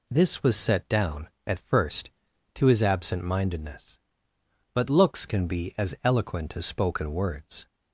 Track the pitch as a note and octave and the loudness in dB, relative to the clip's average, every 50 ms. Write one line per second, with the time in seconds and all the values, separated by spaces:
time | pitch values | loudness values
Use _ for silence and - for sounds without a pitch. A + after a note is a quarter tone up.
0 | _ _ A#2 C#3+ F#3 E3+ - - - C3 A2+ - - - G#2+ F2+ - _ A2 G#2+ | _ _ 2 2 4 4 2 2 2 2 4 4 2 2 0 0 0 _ 0 0
1 | G2+ E2 D#2 D2+ D2+ - _ _ _ - G2 - _ _ - A#2+ F2 - - - | 0 -2 -4 -8 -12 -14 _ _ _ -6 -6 -6 _ _ 0 0 0 0 -4 -6
2 | - - _ _ _ _ _ _ _ _ _ - C#3 C3 A#2+ G#2+ A2 G2+ F#2+ F#2+ | -6 -8 _ _ _ _ _ _ _ _ _ 2 4 4 4 4 4 2 2 0
3 | - - F#2 F2+ F2 F2+ F2+ F#2+ G2 F#2+ F2 D#2+ D2+ D2+ D2+ - - - - _ | 0 -4 -4 -4 -2 -2 -2 0 0 -2 -4 -4 -8 -10 -12 -16 -20 -20 -20 _
4 | _ _ _ _ _ _ _ _ _ _ _ _ _ _ _ B2 B2 - C#3+ E3+ | _ _ _ _ _ _ _ _ _ _ _ _ _ _ _ -2 0 2 4 4
5 | G3 E3 - - - - - G2 F#2 E2+ F2+ E2+ E2+ - _ - G2+ F2+ - - | 4 4 2 -4 -4 -2 0 0 0 0 -2 -4 -4 -6 _ -4 -2 -2 -4 0
6 | - B2+ B2+ A#2+ G#2 - - E2+ D#2 - - F2+ - - - - G2+ F2+ - - | 0 0 2 2 -2 -4 -6 -8 -6 -6 -6 -4 -4 -4 -2 -2 -2 -2 -2 -4
7 | D#2+ D2+ D2+ F2 G2 F#2 D2+ D2 - _ - - - _ _ _ _ _ | -6 -4 -4 -4 -4 -4 -6 -8 -10 _ -10 -10 -10 _ _ _ _ _